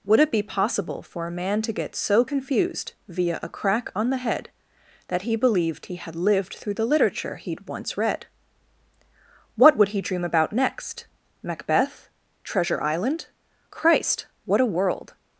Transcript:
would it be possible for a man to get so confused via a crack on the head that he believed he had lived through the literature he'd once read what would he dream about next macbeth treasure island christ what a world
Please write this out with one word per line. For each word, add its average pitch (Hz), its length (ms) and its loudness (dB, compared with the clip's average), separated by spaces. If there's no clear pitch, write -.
would 214 160 4
it 302 120 4
be 214 100 0
possible 196 640 -2
for 170 240 -8
a 175 100 -6
man 196 240 -2
to 220 120 -4
get 160 220 -6
so 220 300 2
confused 262 680 -2
via 175 340 -2
a 170 60 -8
crack 208 480 -2
on 233 140 0
the 262 60 0
head 247 340 -4
that 180 140 -2
he 220 120 0
believed 196 520 2
he 175 100 -8
had - 180 -10
lived 190 400 2
through 202 200 -6
the 220 100 0
literature 262 500 0
he'd - 320 -8
once - 300 -6
read 214 300 -2
what 214 200 8
would 202 120 4
he 202 120 -2
dream 180 220 -4
about 160 300 0
next - 540 -4
macbeth 175 680 0
treasure 175 360 0
island 185 460 -2
christ - 560 0
what 208 160 2
a 262 60 4
world 185 480 -2